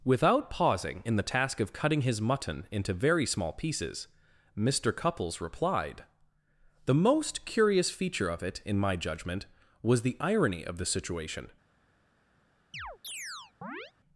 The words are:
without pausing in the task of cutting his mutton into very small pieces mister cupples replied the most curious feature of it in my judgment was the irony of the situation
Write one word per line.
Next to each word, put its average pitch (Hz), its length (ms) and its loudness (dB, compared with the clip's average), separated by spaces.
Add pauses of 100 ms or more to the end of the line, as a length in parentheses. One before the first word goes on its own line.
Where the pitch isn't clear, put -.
without 165 460 4
pausing 101 540 0
in 117 140 2
the 98 120 0
task 131 300 0
of 107 140 0
cutting 151 300 2
his 117 180 0
mutton 107 500 -2
into 101 220 -2
very 139 320 4
small 87 260 -2
pieces 87 560 -6 (480)
mister 113 380 2
cupples 98 480 -2
replied 87 640 -2 (800)
the 131 100 4
most 262 500 2
curious 202 460 4
feature 175 380 -2
of 85 120 -4
it 90 220 -6
in 101 140 0
my 98 180 2
judgment 87 500 -6 (380)
was 117 200 4
the 123 180 0
irony 147 420 2
of 87 140 -6
the 87 80 -4
situation 80 640 -4 (2750)